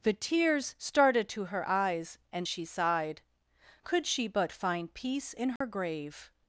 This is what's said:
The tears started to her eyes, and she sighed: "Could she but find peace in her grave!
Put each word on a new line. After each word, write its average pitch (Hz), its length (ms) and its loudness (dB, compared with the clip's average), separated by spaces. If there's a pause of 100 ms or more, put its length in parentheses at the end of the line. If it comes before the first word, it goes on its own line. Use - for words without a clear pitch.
The 220 100 2
tears 320 640 0
started 254 520 4
to 208 160 -4
her 180 220 -4
eyes, 185 500 0 (140)
and 180 160 -4
she - 180 -6
sighed: 160 580 0 (640)
"Could 349 220 0
she 233 220 0
but 196 240 0
find 175 420 -4
peace 262 400 -4
in 254 160 -2
her 254 160 -4
grave! 165 680 -6 (160)